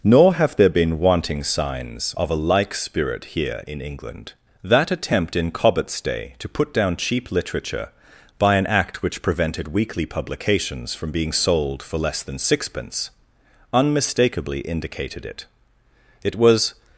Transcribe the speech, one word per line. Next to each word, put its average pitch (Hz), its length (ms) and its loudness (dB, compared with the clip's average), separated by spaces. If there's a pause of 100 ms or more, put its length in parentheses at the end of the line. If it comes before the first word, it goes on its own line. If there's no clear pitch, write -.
Nor 147 300 8
have 160 220 0
there 98 140 8
been 82 280 2
wanting 82 460 2
signs 64 720 -6
of 82 160 -2
a 82 40 0
like 87 380 2
spirit - 520 -4
here 58 420 -6
in 71 140 -8
England. 64 500 -12 (320)
That 127 300 4
attempt 104 420 -2
in 85 160 0
Cobbett's 85 480 0
day 57 400 -6
to - 80 -10
put - 260 -4
down 95 220 2
cheap - 380 -4
literature, 71 560 -4 (480)
by 101 180 4
an 98 120 2
act 101 360 -2
which - 180 -4
prevented 80 520 -2
weekly 95 320 -2
publications 73 920 -4
from 78 160 -8
being 80 220 -2
sold 73 500 0
for - 160 -6
less 78 240 -4
than 69 160 -10
sixpence, - 720 -4 (600)
unmistakably 120 880 0
indicated 73 640 -6
it. - 220 -14 (760)
It 101 140 -2
was 113 380 6 (220)